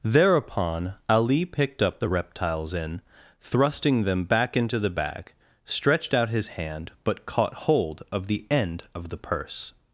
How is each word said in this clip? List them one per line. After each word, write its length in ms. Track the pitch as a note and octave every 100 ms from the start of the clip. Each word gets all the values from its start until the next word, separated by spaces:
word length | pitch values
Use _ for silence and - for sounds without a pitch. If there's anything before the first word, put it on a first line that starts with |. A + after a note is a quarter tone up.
Thereupon 920 | A2 C3 F#3+ E3+ - - F2 E2 F2 G2 -
Ali 380 | A2 A#2 C#3+
picked 380 | F3+ - C#3 -
up 160 | - -
the 120 | A2+
reptiles 680 | F#2 - - F2 D#2+ D#2+
in, 260 | E2+ D#2+ E2+ _ - - _
thrusting 600 | - B2 C#3+ - D3 B2
them 220 | G2 F#2
back 300 | F2+ A2+ B2
into 240 | B2+ A#2 A#2
the 120 | G#2
bag, 420 | F2 D2+ - - _ _ _
stretched 480 | - - C#3 D#3+ -
out 160 | B2+ A2+
his 200 | A2+ G2+
hand 440 | - D#2+ D#2 D#2+ -
but 220 | - G2+
caught 280 | - - G#2
hold 500 | - - D3 E2 - -
of 160 | G2+ F#2+
the 180 | G#2 -
end 320 | D3 F#2 E2+ -
of 160 | - E2+
the 80 | E2+
purse. 560 | - D#2+ C#2+ - - _ _